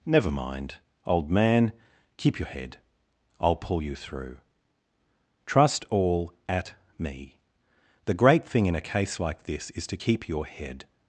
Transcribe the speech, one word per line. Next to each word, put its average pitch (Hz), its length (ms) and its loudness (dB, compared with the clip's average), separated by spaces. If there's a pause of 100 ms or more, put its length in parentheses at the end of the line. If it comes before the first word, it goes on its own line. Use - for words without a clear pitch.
"Never 147 260 4
mind, 67 460 -6 (280)
old 85 240 0
man. 110 440 4 (440)
Keep - 220 0
your 90 80 -6
head; 64 300 -12 (640)
I'll 85 160 4
pull 85 260 -4
you 71 140 -6
through. 65 420 -12 (1080)
Trust - 440 4
all 87 440 0 (140)
at 92 280 -4 (220)
me. 67 420 -10 (640)
The 101 80 0
great 127 320 6
thing 107 220 2
in 85 100 2
a 80 60 -4
case - 380 -4
like 80 240 -4
this 76 280 -8
is - 160 -10
to 92 100 -8
keep 113 320 -2
your 76 180 -4
head. 67 400 -14 (240)